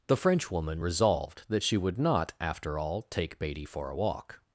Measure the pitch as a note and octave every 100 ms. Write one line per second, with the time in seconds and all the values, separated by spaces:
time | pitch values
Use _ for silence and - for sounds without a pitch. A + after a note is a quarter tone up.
0 | - - F#3 F3+ - F2 D#2+ D#2+ E2+ E2+
1 | A2 E2 D2 - - G#2+ - G#2+ F#2 F#2+
2 | D#3+ A2+ D#2+ - E2 D#2 D#2+ D2+ D2+ G#2+
3 | - - E2 - D2+ D2 D2 D2+ C#2 C#2
4 | G#2 - - - _